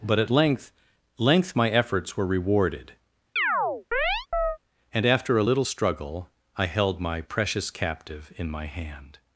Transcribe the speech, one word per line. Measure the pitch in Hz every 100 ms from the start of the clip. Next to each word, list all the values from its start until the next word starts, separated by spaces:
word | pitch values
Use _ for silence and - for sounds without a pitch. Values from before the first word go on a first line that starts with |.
But | 104 107
at | 107
length | 131 156 135 - _ _ _ _ -
length | 117 175 185
my | 120 117
efforts | 113 117 95 90 -
were |
rewarded, | 92 92 90 104 90 69 65 - _ _ _ - - 960 762 508 381 494 640 855 1047 679 659 640 _ _ _
and | 113
after | 120 127 - 117
a |
little | 107 131
struggle | 127 - 101 78 73 82 90 _ _ -
I | 92
held | 104 98 87
my | 87 82
precious | 78 - 104 104 -
captive | - 85 78 - 76 76 -
in | 82
my | 76 76
hand. | 73 78 71 71 - _